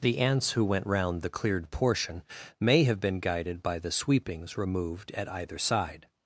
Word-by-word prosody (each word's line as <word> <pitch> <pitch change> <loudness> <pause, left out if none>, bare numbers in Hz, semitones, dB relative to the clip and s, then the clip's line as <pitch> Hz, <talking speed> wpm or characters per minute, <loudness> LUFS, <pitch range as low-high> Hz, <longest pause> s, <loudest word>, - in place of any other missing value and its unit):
The 120 -2 +3
Ants 130 +1 +3
who 115 -2 +2
went 100 0 0
round 90 -4 0
the - - -4
cleared 95 -7 -2
portion 110 -8 0 0.4
may 145 +9 +7
have 115 -5 +2
been 95 -1 -1
guided 85 -1 -3
by 90 -2 -2
the 85 +1 -7
sweepings 85 - 0
removed 95 -1 -4
at 100 - -6
either 90 -2 -8
side. - - 0
95 Hz, 180 wpm, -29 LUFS, 85-110 Hz, 0.4 s, may